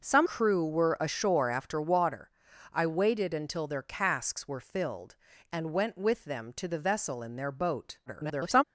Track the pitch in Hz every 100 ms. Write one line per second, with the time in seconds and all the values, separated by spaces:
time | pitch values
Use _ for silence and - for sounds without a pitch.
0 | - 269 339 - 220 185 160 156 165 -
1 | 156 - 208 170 123 123 - 156 151 180
2 | 170 117 - _ _ - - - 165 160
3 | 208 226 185 156 151 170 151 143 - -
4 | 196 139 - - - 135 - 190 160 95
5 | 90 - _ - _ 165 160 170 220 -
6 | 208 233 151 127 113 - 180 160 170 214
7 | - 123 117 120 143 135 175 135 - -
8 | - 110 151 147 131 254 294